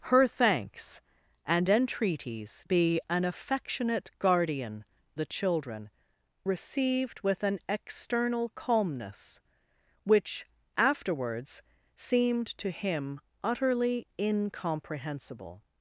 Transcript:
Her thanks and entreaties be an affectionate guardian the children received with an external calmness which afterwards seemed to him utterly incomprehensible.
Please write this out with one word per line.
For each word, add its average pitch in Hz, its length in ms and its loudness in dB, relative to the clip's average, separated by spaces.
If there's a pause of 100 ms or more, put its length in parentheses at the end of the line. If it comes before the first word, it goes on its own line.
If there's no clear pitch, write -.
Her 254 220 6
thanks 185 760 0 (440)
and 175 240 2
entreaties 170 960 0
be 170 460 2
an 180 160 0
affectionate 233 920 -2
guardian 147 680 2 (280)
the 151 120 -2
children 131 640 -2 (540)
received 254 800 -2
with 196 200 0
an 202 260 0
external 233 840 -2
calmness 151 920 -2 (640)
which - 420 4 (300)
afterwards 143 840 0 (340)
seemed 240 500 2
to - 240 -6
him 143 500 -4 (220)
utterly 240 640 0 (140)
incomprehensible. 151 1400 -4 (180)